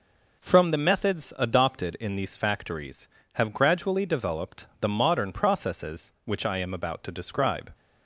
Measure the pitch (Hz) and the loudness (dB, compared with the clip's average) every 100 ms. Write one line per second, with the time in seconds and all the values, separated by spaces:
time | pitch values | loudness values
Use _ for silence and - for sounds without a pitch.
0 | _ _ _ _ - 180 180 151 151 196 | _ _ _ _ 6 6 6 2 2 2
1 | 196 180 - - 120 127 131 - 87 - | 2 -2 -8 -4 2 4 4 0 -6 -4
2 | 107 98 95 - 107 104 - 80 69 - | -6 -4 -6 -2 -2 -2 -6 -8 -8 -14
3 | - _ _ - 110 - 139 175 196 190 | -20 _ _ -2 -2 4 4 4 0 -2
4 | 196 147 95 80 92 - - _ 104 104 | -2 -2 -2 -4 -6 -12 -20 _ -2 2
5 | 139 165 98 - 202 202 - - 80 80 | 2 2 -2 0 2 2 -2 -6 -8 -10
6 | - _ - 101 110 92 92 92 85 82 | -14 _ -6 -2 -2 -2 -4 -4 -6 -6
7 | - 90 - - 135 82 - - _ _ | -8 -10 -6 0 0 -2 -8 -20 _ _